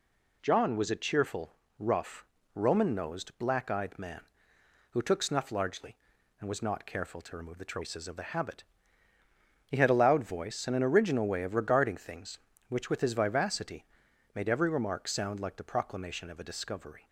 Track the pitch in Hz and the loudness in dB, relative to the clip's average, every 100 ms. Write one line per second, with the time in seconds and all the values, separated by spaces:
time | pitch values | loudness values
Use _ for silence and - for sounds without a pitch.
0 | _ _ _ _ - 202 214 107 101 110 | _ _ _ _ 4 4 4 2 0 0
1 | - 151 135 92 80 _ _ _ 107 95 | 2 2 2 -2 -10 _ _ _ 2 2
2 | - - - _ _ 104 110 196 208 98 | 0 -14 -20 _ _ 0 4 4 4 0
3 | 80 90 - _ 117 131 - 101 98 - | -4 -8 -12 _ 0 0 0 -2 -2 -6
4 | 90 80 - _ _ _ _ _ _ 123 | -10 -12 -16 _ _ _ _ _ _ -4
5 | - 190 - 143 - 104 95 - - - | 0 0 2 -2 0 -2 -2 -4 -16 -20
6 | _ _ _ _ 101 90 110 101 - 101 | _ _ _ _ -8 -4 -4 -4 -6 -6
7 | 87 85 - 85 82 82 - 90 85 82 | -6 -10 -12 -12 -12 -12 -8 -8 -6 -8
8 | 80 85 90 165 156 - - _ _ _ | -10 -10 -6 -6 -6 -10 -20 _ _ _
9 | _ _ _ _ _ _ _ 135 131 123 | _ _ _ _ _ _ _ 4 6 8
10 | 120 151 113 87 87 - - 127 131 180 | 8 6 0 -6 -6 -6 -2 2 4 4
11 | 208 131 104 92 92 110 110 131 127 90 | 4 0 2 0 0 -2 4 4 2 -2
12 | - 85 - - _ _ _ 123 - 151 | -10 -14 -14 -18 _ _ _ -6 -2 0
13 | 127 113 104 127 190 - - 80 _ _ | 0 2 2 2 -2 -4 -8 -12 _ _
14 | _ _ _ 101 104 123 165 156 107 90 | _ _ _ -4 0 2 2 2 0 -2
15 | - - 101 101 98 - - 123 - 98 | -4 -4 -4 -4 -6 -8 -4 -2 -2 -8
16 | 90 - 87 82 87 - - 98 - - | -8 -10 -12 -12 -12 -10 -8 -8 -10 -18
17 | _ | _